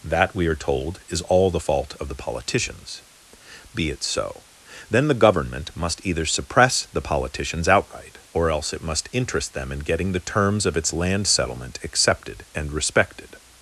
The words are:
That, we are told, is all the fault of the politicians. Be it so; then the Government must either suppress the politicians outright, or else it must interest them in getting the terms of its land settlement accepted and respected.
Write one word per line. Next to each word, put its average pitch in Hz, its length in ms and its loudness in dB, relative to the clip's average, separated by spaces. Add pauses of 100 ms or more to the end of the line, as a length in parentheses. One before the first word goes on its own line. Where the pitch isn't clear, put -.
That, 80 300 2
we 90 140 0
are 80 80 2
told, 73 540 -2
is 85 120 -4
all 92 300 4
the 85 80 -2
fault - 420 -2
of 71 100 -8
the 69 60 -8
politicians. - 880 -6 (720)
Be 78 140 -4
it 69 140 -8
so; - 420 -6 (440)
then 135 200 4
the 143 60 4
Government 78 600 4
must 85 300 -6
either 82 200 0
suppress - 680 2
the - 80 -2
politicians 71 680 -2
outright, - 520 2 (120)
or 82 200 2
else 73 200 -2
it 78 100 -8
must 80 300 -4
interest 123 420 -2
them 67 180 -6
in 69 80 -4
getting 82 320 0
the 90 80 0
terms 101 480 2
of 78 80 0
its - 180 0
land 92 320 0
settlement 62 560 -2
accepted - 720 0
and 76 180 -4
respected. - 680 -2 (240)